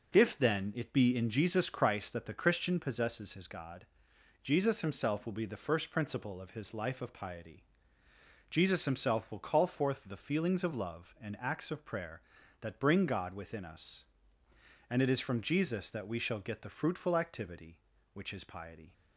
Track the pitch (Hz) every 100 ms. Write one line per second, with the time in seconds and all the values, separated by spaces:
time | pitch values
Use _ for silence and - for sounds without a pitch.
0 | _ 185 226 - 123 101 101 104 113 139
1 | 123 123 117 113 175 185 - - 123 104
2 | - 117 - - 175 175 - 180 - 117
3 | 117 - 101 95 90 90 82 87 - _
4 | _ _ - _ - 156 214 214 160 -
5 | 120 104 - 104 107 101 - 156 - -
6 | 147 123 107 92 92 113 101 110 113 131
7 | 123 - 95 87 82 78 _ _ _ _
8 | _ - - - _ 156 190 180 - 131
9 | 127 110 - 104 - 151 127 - 139 135
10 | 95 98 - 147 170 185 180 135 90 82
11 | 90 - 107 104 123 156 - 147 - 104
12 | 85 80 _ - - _ 110 - 139 180
13 | 175 110 90 98 95 110 85 80 - -
14 | - _ _ _ _ - - - _ 123
15 | 131 127 - 120 - 175 165 110 - 107
16 | 98 117 - 110 107 107 101 - 156 180
17 | 180 170 165 - 92 85 82 82 _ _
18 | _ - - 98 - 90 82 82 80 _
19 | _